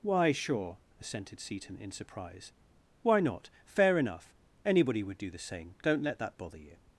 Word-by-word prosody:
"Why 185 -7 +4
sure," 95 -10 -3 0.2
assented - - -9
Seaton, 95 -1 -9
in 100 -2 -12
surprise. - - -12 0.5
"Why 225 -2 +6
not? 165 -6 -1 0.2
Fair 190 -3 +6
enough! 130 - -2 0.3
Anybody 165 - +4
would 100 -1 -9
do 100 -3 -8
the 90 - -14
same 85 +1 -10
don't 155 -2 +2
let 150 - -2
that - - -7
bother 80 - -12
you." 75 -1 -21
130 Hz, 170 wpm, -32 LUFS, -, 0.5 s, Why